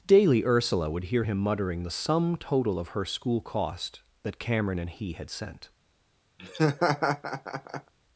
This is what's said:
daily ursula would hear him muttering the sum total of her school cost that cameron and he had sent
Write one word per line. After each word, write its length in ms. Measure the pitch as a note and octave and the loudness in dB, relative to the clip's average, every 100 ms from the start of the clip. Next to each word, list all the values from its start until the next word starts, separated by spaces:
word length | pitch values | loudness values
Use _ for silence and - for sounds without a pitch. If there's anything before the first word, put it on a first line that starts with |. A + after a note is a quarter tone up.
| - | 8
daily 360 | G3 G3 A#2+ | 8 8 4
ursula 460 | B2 A#2+ A#2+ G2 D#2 | 4 2 2 0 0
would 160 | E2+ | -2
hear 200 | F2+ A#2+ | 0 0
him 140 | A2 G2 | 0 0
muttering 460 | G2+ G#2 F#2+ F2 | 0 0 -2 -4
the 80 | F2 | -6
sum 460 | - - D#3+ E3+ E3 | -6 0 0 0 -2
total 420 | - C3+ A2 F2 | 0 0 2 -2
of 100 | - | -4
her 160 | G#2+ | -6
school 360 | F#2+ - B2+ A#2 | -6 -4 -2 -2
cost 600 | - G#2+ E2 F#2 G2 - _ _ | -2 -4 -4 -4 -10 -12 _ _
that 160 | G#2+ - | -10 -6
cameron 400 | - A2+ G2+ F2+ | -2 0 0 -2
and 100 | E2+ | -4
he 240 | - G2 | -6 -8
had 160 | D#2+ D#2 | -8 -10
sent 420 | - E2+ - - _ _ _ _ _ _ _ - - D#3 C#3 E3+ D3 D3 C#3+ - - - - - C#3+ - _ _ | -10 -12 -12 -20 _ _ _ _ _ _ _ -20 0 0 2 0 2 0 -2 -6 -10 -10 -12 -12 -14 -14 _ _